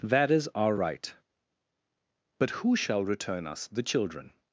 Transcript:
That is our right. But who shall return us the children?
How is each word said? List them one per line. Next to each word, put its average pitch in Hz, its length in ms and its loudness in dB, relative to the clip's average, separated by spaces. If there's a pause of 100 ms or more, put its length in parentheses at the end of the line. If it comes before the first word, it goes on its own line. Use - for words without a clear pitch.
That 135 280 4
is 156 240 4
our 107 200 4
right. 85 400 -2 (1300)
But 139 120 0
who 240 260 0
shall 104 260 -2
return 95 460 -4
us - 180 -12
the 113 160 -6
children? 80 480 -4 (220)